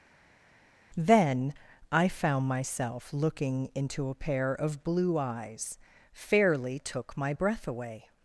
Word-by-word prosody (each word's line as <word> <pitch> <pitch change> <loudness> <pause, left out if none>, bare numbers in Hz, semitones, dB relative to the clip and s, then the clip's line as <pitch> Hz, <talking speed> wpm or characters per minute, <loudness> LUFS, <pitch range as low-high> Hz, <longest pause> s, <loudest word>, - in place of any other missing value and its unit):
Then 160 - +5 0.4
I 165 +4 +6
found 140 -8 0
myself 130 -1 -3
looking 145 -3 -1
into 135 +1 -3
a 135 - -6
pair 135 -3 -1
of 150 +1 -4
blue 175 0 +1
eyes 115 -5 -5 0.4
fairly 150 -11 +3
took 125 -3 -8
my 140 0 -1
breath 195 +9 -1
away. 115 -3 -8
140 Hz, 115 wpm, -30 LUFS, 130-160 Hz, 0.4 s, I